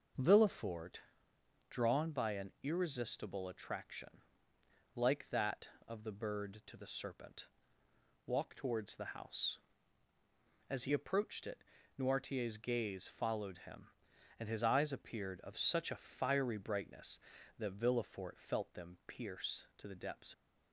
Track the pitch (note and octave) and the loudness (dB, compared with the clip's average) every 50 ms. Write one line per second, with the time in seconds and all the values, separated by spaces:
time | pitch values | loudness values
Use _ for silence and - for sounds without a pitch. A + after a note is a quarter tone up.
0 | _ _ _ - B2+ D3+ G3 G#3+ A3 F#3+ - - - G2 F2 E2 E2 F2 - - | _ _ _ 2 8 10 10 10 10 6 4 -2 -4 -2 -2 -2 -6 -8 -10 -14
1 | - - _ _ _ _ _ _ _ _ _ _ _ _ - B2+ A#2+ A2+ B2+ D3 | -16 -18 _ _ _ _ _ _ _ _ _ _ _ _ 0 4 6 6 6 6
2 | D#3+ E3 D3 C#3 A#2 A2 G#2 G2 G2 G2 _ _ - C#3 E3 F3+ F3+ D#3+ C3 B2+ | 4 2 0 2 2 2 2 0 -2 -6 _ _ -2 -2 0 0 0 0 0 0
3 | A#2+ - - - A#2 G2 F2 G2 F#2 F#2 F2+ - - - G#2+ F#2+ - - - - | 0 -2 -2 -4 -4 -4 -2 -2 -2 -4 -6 -8 -6 -4 -4 -4 -4 -10 -10 -10
4 | - - - - - _ _ _ _ _ _ _ _ _ - _ _ _ _ A#2+ | -10 -12 -14 -20 -20 _ _ _ _ _ _ _ _ _ -20 _ _ _ _ 4
5 | A#2+ B2+ D3 C#3+ - - - A#2 G#2+ G#2+ - _ - - - - - - A#2 A2 | 4 4 4 2 -2 -2 0 2 2 2 0 _ -10 -18 -18 -20 -10 -8 -8 -6
6 | G#2+ A2 G2+ G#2 A#2 G#2+ G#2 G#2 G2+ G2 G2 G#2+ _ - - G2 G2+ - - - | -4 -6 -4 -2 -2 -2 -2 -2 -4 -6 -8 -12 _ -16 -14 -12 -8 -6 -6 -4
7 | - G2 F2 - - - - - - - _ _ _ _ _ _ _ _ _ _ | -4 -6 -8 -8 -14 -12 -12 -14 -14 -14 _ _ _ _ _ _ _ _ _ _
8 | _ _ _ _ _ - B2 C3+ D#3+ _ - - - B2+ A#2+ A2 G#2 - - - | _ _ _ _ _ 0 0 0 0 _ -8 -4 0 0 0 0 0 -4 -6 -6
9 | G2+ - - G#2+ G#2 - - - - - - - _ _ _ _ _ _ _ _ | -6 -6 -6 -8 -10 -8 -4 -2 -2 -2 -2 -4 _ _ _ _ _ _ _ _
10 | _ _ _ _ _ _ _ _ _ _ _ _ _ _ C3+ B2+ - D3+ C#3+ C#3 | _ _ _ _ _ _ _ _ _ _ _ _ _ _ -2 -2 2 2 2 0
11 | - - - G3+ G#3 - - - - G2+ - _ - _ - - - _ _ - | 0 2 0 0 2 0 -6 -6 -6 -6 -8 _ -14 _ -20 -20 -20 _ _ 0
12 | C3 B2+ C3+ C3 - - C#3 B2+ A#2+ A#2 G#2+ G#2+ - B2 A#2+ A#2+ A2+ G#2 F#2+ F#2+ | 2 2 2 2 0 -2 -2 0 0 0 -2 -4 -2 0 2 2 2 0 -2 -4
13 | - - - - B2 A2+ A2+ G#2+ G#2 G2 F#2 F2 - E2+ E2+ - - - _ _ | -6 -8 -4 -2 0 0 2 0 -2 -4 -6 -10 -12 -12 -12 -14 -16 -20 _ _
14 | _ _ - - - - - - A2+ G#2 A2+ G#2+ A2 A2+ B2 C#3 D3+ D3 C#3+ B2 | _ _ -20 -20 -20 -20 -10 -8 -4 -2 0 2 4 6 6 6 4 2 0 -4
15 | - - - A2 G2 F#2+ F#2 F2+ - G2 - - - - - E3+ - - A#2 - | -6 -6 -4 -4 -4 -4 -6 -6 -8 -8 -2 0 2 2 2 2 0 -2 -6 -6
16 | - - - - C3 B2+ C#3 C#3 C3+ B2 A2 G#2 F#2+ - G#2 G2+ F#2 - - - | -10 -18 -4 -2 2 2 4 4 4 2 0 -2 0 0 0 0 0 -4 -12 -8
17 | - - - - - - - - - - - - A2 G2+ G2 G2+ A#2 A#2+ B2+ A#2+ | -6 -6 -6 -8 -12 -20 -20 -20 -20 -20 -6 -2 -2 -2 0 2 4 4 4 4
18 | G#2 - - - F#2 F2+ - - - - - A2 G2+ - _ - F2 F2 F2+ - | 2 0 -6 -6 -6 -6 -6 -12 -4 -2 0 0 0 -2 _ -10 -8 -8 -12 -14
19 | _ - - - B2 G#2 F#2 F#2+ - - - - - _ _ - - G#2 G2 F#2 | _ -14 -8 -6 -6 -6 -4 -4 -4 -2 -2 -4 -6 _ _ -14 -12 -10 -10 -6
20 | - F#2+ - _ - - - _ _ _ _ _ _ _ | -4 -6 -6 _ -10 -14 -14 _ _ _ _ _ _ _